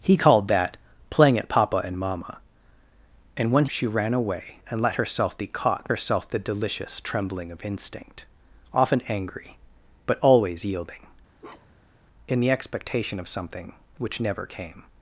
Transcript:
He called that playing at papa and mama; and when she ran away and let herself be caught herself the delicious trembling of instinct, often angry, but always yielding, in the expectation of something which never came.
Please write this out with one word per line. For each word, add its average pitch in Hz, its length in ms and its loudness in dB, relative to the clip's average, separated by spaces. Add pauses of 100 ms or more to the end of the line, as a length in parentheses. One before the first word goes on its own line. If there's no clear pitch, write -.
He 190 160 6
called 107 300 6
that 92 300 0 (320)
playing 143 280 6
at - 120 -4
papa 107 280 2
and 92 200 -4
mama; 95 420 -6 (960)
and 113 140 2
when 143 160 6
she - 200 -2
ran 110 260 0
away 104 460 -4 (100)
and 113 100 -4
let 113 180 0
herself 107 420 -2
be 101 100 -6
caught - 400 -2
herself 107 440 -2
the 120 60 -2
delicious 104 640 -4
trembling 92 500 -4
of 82 140 -14
instinct, - 600 -10 (480)
often 127 340 4
angry, - 480 -6 (500)
but - 140 0
always 104 460 6
yielding, 92 400 -6 (1200)
in 123 120 0
the 123 100 2
expectation 113 680 -4
of 87 80 -10
something 90 460 -10 (240)
which - 220 -6
never 101 260 -2
came. - 380 -14 (180)